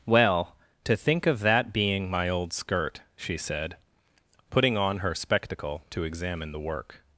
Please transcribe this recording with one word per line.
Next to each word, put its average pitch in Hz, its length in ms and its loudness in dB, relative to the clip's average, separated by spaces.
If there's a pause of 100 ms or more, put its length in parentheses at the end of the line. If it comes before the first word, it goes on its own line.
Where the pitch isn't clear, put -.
"Well, 107 500 4 (280)
to 113 140 2
think 165 280 0
of 135 160 2
that 113 300 2
being 98 380 0
my 90 180 0
old 87 260 -2
skirt!" - 480 -4 (140)
she - 220 -6
said, 78 400 -8 (720)
putting 127 280 2
on 98 220 0
her 90 140 -2
spectacle - 800 -2
to 87 120 -4
examine 80 500 -6
the 76 80 -10
work. 76 440 -8 (160)